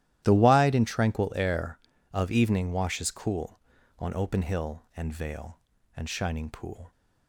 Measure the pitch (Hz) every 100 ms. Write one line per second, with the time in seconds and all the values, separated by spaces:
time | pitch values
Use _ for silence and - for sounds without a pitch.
0 | _ _ - 101 120 135 143 131 113 -
1 | 113 - 98 - 92 85 85 - _ _
2 | _ 98 92 117 110 98 90 90 92 -
3 | 90 - - 92 78 _ _ _ _ _
4 | 87 85 98 101 85 92 78 78 _ -
5 | 80 78 78 73 76 - _ _ _ -
6 | 80 - 90 80 78 - 87 - 87 _
7 | _ _